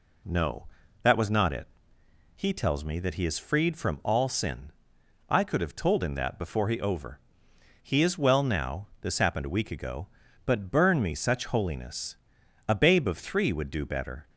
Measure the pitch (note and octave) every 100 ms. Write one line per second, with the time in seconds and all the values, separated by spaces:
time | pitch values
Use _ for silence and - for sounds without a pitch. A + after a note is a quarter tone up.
0 | _ _ - F2 D#2 A1+ - - - _
1 | A#2+ A2+ G2+ G#2+ F2+ C2 - _ _ -
2 | _ _ _ - G3 F#3+ F2+ D2 D2+ D#2+
3 | F2+ E2+ E2+ - - D3 E3 E3 G#2+ C#2+
4 | - A2+ C3 - D#2+ B1 C#2+ _ _ _
5 | _ _ _ E3 G3+ - D#2+ - E3+ F#3+
6 | D#2+ C2+ B1+ - D#2+ A2+ G#2 A#2 G2+ E2+
7 | B1+ - _ _ _ _ - _ - C3+
8 | F3 F3 C#3 C3+ C#3 F#2 C2 D#2 G2+ -
9 | G#2 - F#2+ D#2+ C#2+ F#2+ G#2+ E2 B1+ B1+
10 | - _ _ _ - A#2 F#2+ C#3+ F#3 E3+
11 | F#2 - - B2+ - A#2 F#2+ C2+ B1 -
12 | - - _ _ _ _ - G#2 D#3 F#3
13 | G#2+ E2 - G3 F3 D2+ C#2+ D2+ C#2 C2+
14 | C2 C2 -